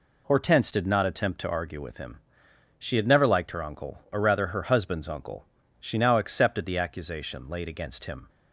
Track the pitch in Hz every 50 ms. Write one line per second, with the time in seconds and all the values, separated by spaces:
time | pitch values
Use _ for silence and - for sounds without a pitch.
0 | _ _ _ _ _ - 143 135 - - 170 143 113 - - 107 85 95 101 101
1 | 95 95 85 - 107 95 87 - - 90 85 82 85 80 82 73 71 60 - -
2 | 69 60 57 - _ _ _ _ _ _ _ _ _ _ _ _ - - 127 113
3 | 98 117 139 147 143 120 98 90 87 - - 87 78 76 71 - 73 69 - -
4 | _ _ - 104 104 107 101 95 98 87 95 98 85 - 127 117 95 - 90 80
5 | 76 80 78 71 - - 50 50 _ _ _ _ _ _ _ _ - - - 110
6 | 113 123 120 110 98 - - - 131 117 - 107 82 92 90 87 87 85 - 95
7 | 82 82 82 78 78 - - 69 64 67 85 87 85 82 78 - 85 - - -
8 | - - 73 65 - _ _ _ _ _